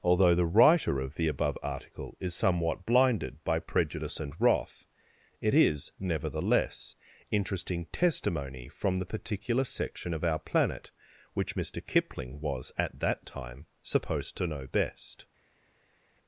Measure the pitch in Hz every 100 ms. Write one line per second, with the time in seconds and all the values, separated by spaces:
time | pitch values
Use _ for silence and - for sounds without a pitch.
0 | 90 90 90 87 85 98 135 170 - 69
1 | 67 85 80 69 73 71 73 65 - -
2 | 67 - 90 - 104 87 82 71 - 120
3 | 131 107 69 67 - 82 - 92 80 80
4 | 76 - 73 82 117 85 62 - - _
5 | _ _ _ _ - 143 117 76 - _
6 | 95 78 73 76 92 117 69 - - -
7 | - - _ 104 98 95 - 87 85 -
8 | 180 - 101 80 69 65 62 - 101 92
9 | 87 107 - 104 - 120 135 - - -
10 | 90 82 82 78 - 165 120 62 - _
11 | _ - _ - 95 98 85 87 - -
12 | - - 64 71 73 65 65 - 87 71
13 | 87 - - - 62 64 73 _ - -
14 | - 78 69 - 87 73 67 104 85 -
15 | - - - _ _ _ _ _ _ _
16 | _ _